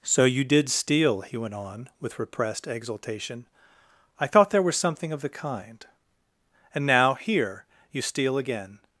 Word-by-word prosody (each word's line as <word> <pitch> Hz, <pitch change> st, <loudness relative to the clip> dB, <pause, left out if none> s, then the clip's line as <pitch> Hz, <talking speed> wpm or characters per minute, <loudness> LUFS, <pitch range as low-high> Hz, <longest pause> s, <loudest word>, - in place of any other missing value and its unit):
"So 130 Hz, -, +5 dB
you 130 Hz, +2 st, +3 dB
did 145 Hz, +1 st, +3 dB
steal," 150 Hz, -5 st, +2 dB
he 120 Hz, -, -11 dB
went 115 Hz, -2 st, -7 dB
on, 105 Hz, +5 st, -12 dB
with -, -, -10 dB
repressed 110 Hz, -3 st, -5 dB
exultation. 115 Hz, +1 st, -8 dB, 0.7 s
"I -, -, 0 dB
thought 205 Hz, -1 st, +7 dB
there 205 Hz, -1 st, +4 dB
was 175 Hz, -3 st, +1 dB
something 170 Hz, -1 st, -1 dB
of 150 Hz, -2 st, -6 dB
the 145 Hz, -, -5 dB
kind. 115 Hz, -8 st, -10 dB, 0.9 s
And 145 Hz, -2 st, -2 dB
now, 130 Hz, 0 st, +6 dB
here, 160 Hz, -, -2 dB, 0.3 s
you -, -, -5 dB
steal 135 Hz, -1 st, -1 dB
again." 105 Hz, -7 st, -6 dB
130 Hz, 160 wpm, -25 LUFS, 115-150 Hz, 0.9 s, thought